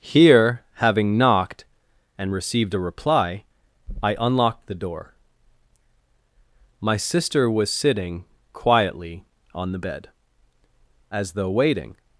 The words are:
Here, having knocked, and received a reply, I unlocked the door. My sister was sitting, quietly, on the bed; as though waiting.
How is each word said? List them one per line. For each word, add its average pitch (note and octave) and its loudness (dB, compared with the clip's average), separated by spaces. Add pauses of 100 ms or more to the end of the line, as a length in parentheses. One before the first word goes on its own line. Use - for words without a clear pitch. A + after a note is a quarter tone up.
Here, B2 6 (120)
having G#2+ 0
knocked, G#2+ 0 (520)
and F#2+ -6
received G2+ -4
a F#2+ -2
reply, F#2 -4 (580)
I G#2+ 0
unlocked A#2+ 0
the G2 -10
door. E2+ -12 (1600)
My G#2+ 0
sister C#3+ 0
was G#2+ 0
sitting, F2+ -2 (280)
quietly, F#2 0 (300)
on F#2 -4
the F#2 -6
bed; F2+ -10 (1000)
as G2+ -6
though F#2+ -4
waiting. G#2 -2 (240)